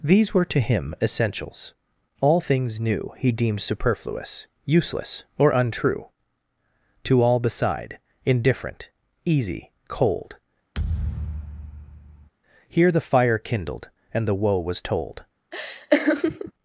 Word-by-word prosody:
These 195 +7 +5
were 185 -3 +4
to 150 - +1
him 120 - -1
essentials; - - -1 0.5
all 155 +6 +5
things 130 -8 -1
new 110 -2 -2
He 125 -2 +1
deemed 110 -3 -1
superfluous, - - -2 0.2
useless, 165 +3 +1
or 145 +2 +6
untrue: 125 -3 0 1.0
To 130 -2 +4
all 120 +1 +5
beside 115 -2 0 0.3
indifferent, 125 -1 0 0.4
easy, 135 - -1 0.2
cold, - - -1 2.3
Here 175 +1 +5
the 165 - +3
fire 125 -6 +3
kindled, 95 -10 -6 0.2
and 115 0 -1
the 105 - +2
woe 100 -2 +1
was 90 +1 -2
told. - - -5
125 Hz, 105 wpm, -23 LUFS, 110-145 Hz, 2.3 s, or